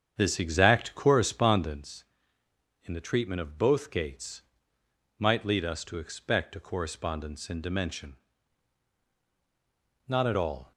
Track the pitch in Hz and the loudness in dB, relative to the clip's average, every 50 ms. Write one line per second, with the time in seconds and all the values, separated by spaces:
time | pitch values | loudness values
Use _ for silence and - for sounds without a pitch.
0 | _ _ _ - 104 87 - - 92 80 80 87 95 104 120 117 - - - - | _ _ _ 0 0 0 2 -2 -4 -2 4 6 8 8 8 6 2 -10 -14 2
1 | - 139 143 127 98 - - - 120 113 107 98 82 78 76 71 71 - - - | 4 4 6 6 2 0 0 2 4 4 4 4 0 -2 -8 -10 -12 -16 -18 -18
2 | _ _ _ _ _ _ _ _ _ _ _ _ _ _ _ _ _ - 87 82 | _ _ _ _ _ _ _ _ _ _ _ _ _ _ _ _ _ -8 -8 -8
3 | - - - 120 120 90 92 90 82 76 73 76 107 123 147 139 - - - 90 | -4 -2 -2 -2 0 0 -4 -4 -4 -6 -2 2 4 4 4 2 -2 -4 -4 -4
4 | 80 71 67 - - - - - _ _ _ _ _ _ _ _ _ _ _ _ | -4 -4 -8 -12 -14 -14 -14 -16 _ _ _ _ _ _ _ _ _ _ _ _
5 | _ _ _ _ 104 107 113 113 - 104 104 98 82 85 82 - - - - 85 | _ _ _ _ 2 2 2 2 2 2 2 2 2 -2 -4 -6 -8 -8 -8 -10
6 | 78 - - - _ - 120 95 - - - 95 - - - 92 85 80 - - | -8 -10 -14 -14 _ 0 0 0 0 -4 -14 -16 -10 -6 -4 -4 -4 -4 -6 -6
7 | - 85 80 78 73 78 76 - - - 90 82 80 90 90 98 92 82 - - | -6 -4 -4 -4 -6 -10 -10 -12 -10 -8 -8 -6 -6 -4 -4 -2 -4 -4 -6 -10
8 | - 71 67 _ _ _ _ _ _ _ _ _ _ _ _ _ _ _ _ _ | -14 -14 -18 _ _ _ _ _ _ _ _ _ _ _ _ _ _ _ _ _
9 | _ _ _ _ _ _ _ _ _ _ _ _ _ _ _ _ _ _ _ _ | _ _ _ _ _ _ _ _ _ _ _ _ _ _ _ _ _ _ _ _
10 | _ - 131 127 127 120 104 98 87 78 71 65 64 - _ | _ -2 0 0 2 2 2 2 0 0 -4 -8 -12 -20 _